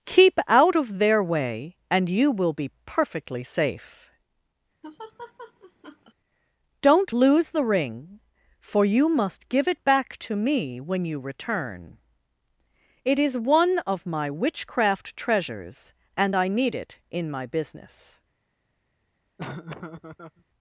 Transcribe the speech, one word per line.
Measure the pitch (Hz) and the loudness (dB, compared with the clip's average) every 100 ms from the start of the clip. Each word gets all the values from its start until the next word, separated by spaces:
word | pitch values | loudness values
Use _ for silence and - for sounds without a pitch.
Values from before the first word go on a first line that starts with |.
Keep | - - 370 - - | 4 6 6 6 4
out | 240 339 | 6 6
of | 339 247 190 | 4 -2 0
their | 208 214 | 2 2
way | 180 165 127 110 156 _ _ | 2 0 -2 -4 -10 _ _
and | 185 180 | 0 2
you | 190 285 | 2 2
will | 208 175 | 2 -2
be | 156 135 _ - | -2 -8 _ -6
perfectly | - 302 160 - 123 | -2 -2 -4 -8 -10
safe. | 127 - 147 98 - - - _ _ _ _ _ _ _ 311 302 440 _ 480 _ 453 _ 370 _ 302 302 _ _ _ _ _ _ _ _ | -6 0 0 -2 -16 -20 -20 _ _ _ _ _ _ _ -20 -18 -18 _ -20 _ -20 _ -20 _ -20 _ _ _ _ _ _ _ _ _
Don't | 277 330 392 | 4 4 4
lose | 233 269 302 320 | 2 4 4 2
the | 320 | -2
ring, | 240 196 135 113 160 202 _ _ _ _ | 0 0 -2 -8 -16 -20 _ _ _ _
for | - 208 | -4 0
you | 202 220 311 | 2 4 2
must | 311 196 - _ | 2 0 -4 _
give | 262 285 | 0 0
it | 349 | -2
back | - 269 - - | 2 0 0 -10
to | - 208 | -6 -2
me | 233 294 143 123 | 0 -2 -2 -8
when | 147 185 | -4 -4
you | 170 151 | -4 -6
return. | 131 135 - 202 127 90 85 104 _ _ _ _ _ _ _ _ _ _ | -8 -10 -6 -4 -4 -10 -16 -20 _ _ _ _ _ _ _ _ _ _
It | 254 269 | 0 2
is | 294 247 | 0 0
one | 226 311 359 370 - | 2 2 4 0 -2
of | 190 180 | -6 -4
my | 160 147 | -4 -4
witchcraft | 147 220 - - - 214 196 - - | -2 -4 -4 -8 0 0 0 -6 -12
treasures | - 214 165 107 87 120 - _ _ - | -2 -2 -2 -10 -12 -16 -20 _ _ -4
and | 196 | -2
I | 190 185 | 0 0
need | 208 262 | -2 -2
it | 139 - - _ | -4 -12 -18 _
in | 175 165 | -8 -6
my | 139 127 | -8 -4
business." | 160 151 - - - - - _ _ _ _ _ _ _ _ _ _ _ _ 143 143 165 151 175 160 160 156 165 _ _ _ | -6 -6 -12 -20 -20 -20 -20 _ _ _ _ _ _ _ _ _ _ _ _ -12 -12 -14 -14 -14 -16 -18 -20 -20 _ _ _